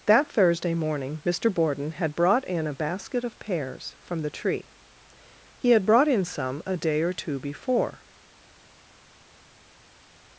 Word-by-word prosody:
That 235 +8 +6
Thursday 175 -4 +3
morning 155 -3 -3
Mister 175 +6 +2
Borden 150 -4 0
had 160 -2 -3
brought 195 +10 +4
in 165 -4 -2
a 140 - -7
basket 190 - -3
of 235 - -6
pears 160 -10 -5
from 170 -3 -6
the 150 - -3
tree. - - -3 0.9
He 245 - +1
had 220 -5 +6
brought 245 +8 +6
in 205 -9 +2
some 140 -3 -5
a 190 -1 -1
day 155 -3 0
or 175 +3 0
two 150 -5 -5
before. 145 - -2
170 Hz, 145 wpm, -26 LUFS, 150-210 Hz, 0.9 s, That